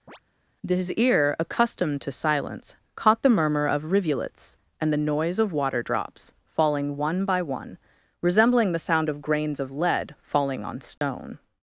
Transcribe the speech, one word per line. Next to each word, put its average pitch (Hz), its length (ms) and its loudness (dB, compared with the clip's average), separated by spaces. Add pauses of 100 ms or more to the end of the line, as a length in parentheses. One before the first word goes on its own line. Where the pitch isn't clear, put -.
(680)
His 180 260 0
ear, 170 460 2
accustomed 165 600 0
to 139 100 -6
silence, - 640 -4 (180)
caught - 280 2
the 262 100 6
murmur 151 340 2
of 147 260 -2
rivulets, 156 640 -2 (200)
and 156 140 2
the 147 60 2
noise 151 420 0
of 202 140 0
water 135 280 0
drops, - 520 -6 (100)
falling 143 540 0
one 165 260 0
by 185 180 0
one, 143 360 -6 (420)
resembling 214 540 4
the 165 120 -4
sound 160 220 2
of 147 140 -4
grains 151 380 -2
of 135 120 -6
lead 143 500 -2
falling 135 440 -2
on 98 160 -8
stone. - 580 -6 (240)